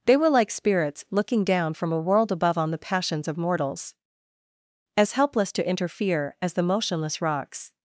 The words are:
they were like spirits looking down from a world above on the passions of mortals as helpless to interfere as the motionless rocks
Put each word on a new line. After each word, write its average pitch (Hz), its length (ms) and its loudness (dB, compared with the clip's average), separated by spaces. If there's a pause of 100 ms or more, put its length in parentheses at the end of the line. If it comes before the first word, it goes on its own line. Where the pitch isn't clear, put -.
they 254 120 6
were 320 120 4
like 247 220 4
spirits 170 600 -2
looking 208 320 0
down 175 300 0
from 165 180 -4
a 160 100 0
world 202 300 2
above 170 260 0
on 160 140 -2
the 160 60 -4
passions 175 500 -4
of 151 100 -6
mortals 170 580 -4 (1000)
as 208 160 2
helpless 254 400 0
to - 140 -2
interfere 175 760 -2
as 180 120 -4
the 180 100 0
motionless 175 580 -2
rocks 151 500 -4 (240)